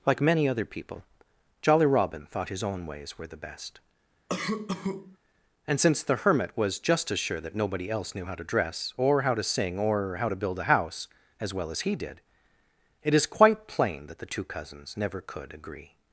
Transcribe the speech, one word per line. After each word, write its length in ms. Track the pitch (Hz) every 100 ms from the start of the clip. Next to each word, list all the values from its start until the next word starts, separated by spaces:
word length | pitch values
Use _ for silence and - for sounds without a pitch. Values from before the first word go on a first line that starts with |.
Like 160 | - 131
many 260 | 143 165 143
other 180 | 117
people 380 | 101 - - - - _ _ _ _ _
Jolly 240 | - 156
Robin 400 | 151 131 90 78
thought 240 | 73 - 90
his 140 | 95
own 240 | 104 92 82
ways 320 | 73 71 -
were 80 | 78
the 100 | 76
best. 420 | 76 76 - - _ _ _ _ _ - - 208 202 180 196 190 - - _ _ _ _ -
And 140 | 143
since 200 | 170 151
the 160 | - 127
Hermit 400 | 202 151 90 -
was 220 | 101 -
just 320 | - 165 -
as 80 | 98
sure 220 | - 85
that 160 | 80 107
nobody 340 | 104 95 92
else 240 | 110 90
knew 100 | 104
how 100 | 90
to 100 | 85
dress, 480 | 82 113 82 - - -
or 260 | 131 143
how 100 | 131
to 100 | 110
sing, 360 | 95 - 92 92
or 380 | 107 104 98 87
how 120 | 117
to 80 |
build 240 | 95 98 90
a 60 |
house 420 | 87 139 82 - - _ _ _
as 140 | 101
well 180 | 95 82
as 100 | 80
he 140 | 190
did, 260 | 180 71 - _ _ _ _ _ _ _ _
it 140 | 156
is 120 | 151 -
quite 400 | - 214 214 -
plain 400 | - 117 71 73
that 120 | -
the 60 |
two 180 | - -
cousins 540 | 95 82 76 73 71 -
never 240 | 104 95
could 320 | - - 69
agree. 420 | 78 78 71 71 _ _